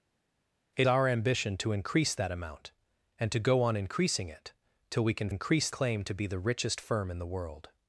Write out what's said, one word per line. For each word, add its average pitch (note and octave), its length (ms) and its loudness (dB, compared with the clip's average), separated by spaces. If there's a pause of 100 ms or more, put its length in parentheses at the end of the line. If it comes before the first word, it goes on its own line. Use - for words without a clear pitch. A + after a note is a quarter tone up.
(760)
It B2+ 120 4
our C3 220 6
ambition A#2 480 2
to A2 160 -2
increase G#2+ 420 0
that F#2+ 160 -2
amount E2+ 420 -8 (460)
and A2 140 0
to A#2+ 80 0
go B2+ 220 4
on A2+ 160 2
increasing G2 500 -2
it - 240 -16 (380)
till A#2+ 140 2
we A2 100 4
can G#2 160 -2
increase A#2 420 0
claim A2+ 340 -2
to G#2 100 -6
be G2 140 -4
the F#2 120 -4
richest A#2 420 -2
Firm G2+ 280 -2
in F2 100 -6
the F2 100 -6
world. E2+ 400 -8 (200)